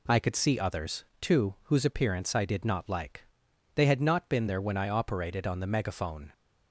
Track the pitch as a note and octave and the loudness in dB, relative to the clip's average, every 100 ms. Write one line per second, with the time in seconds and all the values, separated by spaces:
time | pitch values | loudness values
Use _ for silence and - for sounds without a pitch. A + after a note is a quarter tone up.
0 | - A#2+ A#2+ - D#3 B2+ F#2+ D#2+ D#2+ - | 4 2 2 0 0 2 0 -2 -6 -8
1 | - _ - E3 G2+ - - C#3+ C#3 - | -12 _ 2 2 2 -4 0 2 2 0
2 | A#2+ F2+ G2 A#2 G2 G2+ A2+ F2+ - F2+ | 0 0 -2 -2 0 -2 0 -2 -2 -6
3 | D#2+ - - _ _ _ _ - C#3+ C3 | -6 -14 -20 _ _ _ _ 2 4 4
4 | D3+ E3+ _ B2+ A2 F#2+ G2+ G2 G2+ G#2+ | 2 0 _ 0 0 0 -2 -2 0 -2
5 | - F#2+ F2 F#2+ F#2+ F2+ F#2+ A2 G2+ - | -2 -4 -2 -4 -4 -4 -2 -2 -2 -4
6 | F2+ D#2 C#2+ _ _ _ _ | -6 -6 -14 _ _ _ _